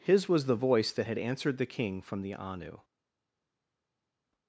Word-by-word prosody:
His 195 +1 +5
was 160 -7 +3
the 125 - +4
voice 110 -2 +3
that - - -1
had 115 - -4
answered 130 +3 -2
the 130 -2 -1
king 105 -8 -4
from 100 0 -7
the 100 +1 -7
anu. 95 -3 -10
120 Hz, 160 wpm, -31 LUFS, 100-135 Hz, -, His